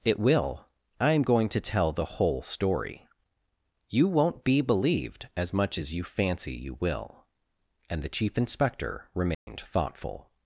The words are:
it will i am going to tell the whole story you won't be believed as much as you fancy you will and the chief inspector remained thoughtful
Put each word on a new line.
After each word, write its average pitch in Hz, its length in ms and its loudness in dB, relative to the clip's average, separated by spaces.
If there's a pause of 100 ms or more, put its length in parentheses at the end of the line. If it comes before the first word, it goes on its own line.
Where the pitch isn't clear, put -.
it 113 160 2
will 104 480 0 (320)
i 156 120 4
am 156 100 4
going 117 280 4
to 104 120 0
tell 87 300 2
the 80 260 -4
whole 78 240 2
story 76 640 -2 (800)
you 135 200 4
won't 170 360 0
be 135 180 4
believed 123 640 0 (100)
as 87 160 -2
much 98 240 0
as 76 160 -4
you 87 100 -4
fancy 90 520 -2
you 64 220 -10
will 62 500 -6 (640)
and 80 140 -4
the 73 60 -6
chief - 280 -2
inspector - 760 -4
remained 90 460 -4
thoughtful - 680 -6 (140)